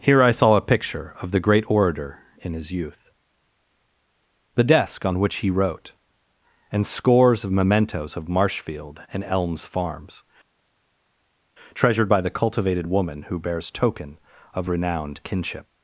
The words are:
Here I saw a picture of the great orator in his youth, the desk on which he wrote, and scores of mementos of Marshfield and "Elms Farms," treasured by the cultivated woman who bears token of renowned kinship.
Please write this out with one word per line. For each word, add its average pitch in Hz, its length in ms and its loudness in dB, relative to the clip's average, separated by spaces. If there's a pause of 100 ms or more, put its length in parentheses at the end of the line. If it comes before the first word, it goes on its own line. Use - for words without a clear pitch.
Here 139 200 6
I 123 80 6
saw 113 240 6
a 98 60 4
picture - 600 -2
of 92 80 -8
the 92 100 2
great 104 300 4
orator 82 540 0 (160)
in 87 140 -8
his 80 180 -10
youth, 85 400 -10 (1400)
the 120 80 4
desk 123 420 0
on 90 140 0
which 98 160 0
he 98 160 -2
wrote, 92 400 -2 (800)
and 104 160 0
scores 123 560 4
of 98 80 -4
mementos 95 680 0
of 80 100 -8
Marshfield 80 760 -4 (120)
and 98 100 -6
"Elms 90 440 -4
Farms," 85 560 -8 (1500)
treasured 113 340 2
by 101 100 4
the 90 120 -2
cultivated 95 560 -2
woman 85 380 -2
who 90 140 -6
bears 85 320 -6
token 78 500 -4 (340)
of 90 160 -4
renowned 85 560 -4
kinship. 90 420 -6 (180)